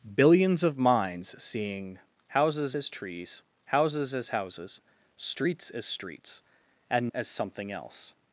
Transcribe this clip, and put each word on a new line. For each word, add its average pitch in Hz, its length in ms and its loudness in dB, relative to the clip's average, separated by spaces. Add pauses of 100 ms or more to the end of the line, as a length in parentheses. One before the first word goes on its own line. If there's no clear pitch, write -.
(140)
Billions 175 480 8
of 147 160 2
minds 98 580 2
seeing 98 600 -6 (280)
houses 147 480 0
as 143 140 -4
trees, 87 520 -10 (240)
houses 147 480 0
as 127 160 -4
houses, 95 520 -6 (340)
streets - 560 -4
as 117 140 -8
streets... - 560 -10 (500)
and 120 200 2
as 120 160 -6
something 101 440 -6
else. - 400 -12 (200)